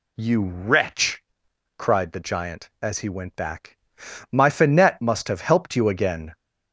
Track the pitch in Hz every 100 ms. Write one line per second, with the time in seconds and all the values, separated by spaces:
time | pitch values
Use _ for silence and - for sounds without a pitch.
0 | _ - 113 117 95 90 98 147 - -
1 | - - _ _ _ _ _ _ - 101
2 | 87 95 - 92 87 82 - _ 107 101
3 | 107 92 90 - 82 82 - _ _ _
4 | - - - 127 139 - 151 151 185 -
5 | 117 110 - 98 - 175 180 127 107 95
6 | 98 82 80 - _ _ _